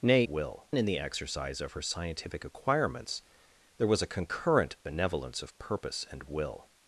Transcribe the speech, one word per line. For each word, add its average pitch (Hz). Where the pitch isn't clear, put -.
Nay, 123
will 78
in 120
the 92
exercise 71
of 71
her -
scientific 85
acquirements 127
there 117
was 104
a -
concurrent 98
benevolence 78
of -
purpose -
and 64
will. 69